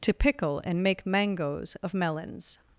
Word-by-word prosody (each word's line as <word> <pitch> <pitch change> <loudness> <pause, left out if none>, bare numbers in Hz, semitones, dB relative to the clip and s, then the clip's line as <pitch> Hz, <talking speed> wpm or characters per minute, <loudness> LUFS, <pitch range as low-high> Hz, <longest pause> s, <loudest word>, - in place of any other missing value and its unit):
To 215 - +6
pickle 165 - +2
and 180 -1 0
make 190 0 +2
Mangoes 190 -7 0
of 195 0 -4
Melons. 165 -4 -3
185 Hz, 150 wpm, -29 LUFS, 160-195 Hz, -, To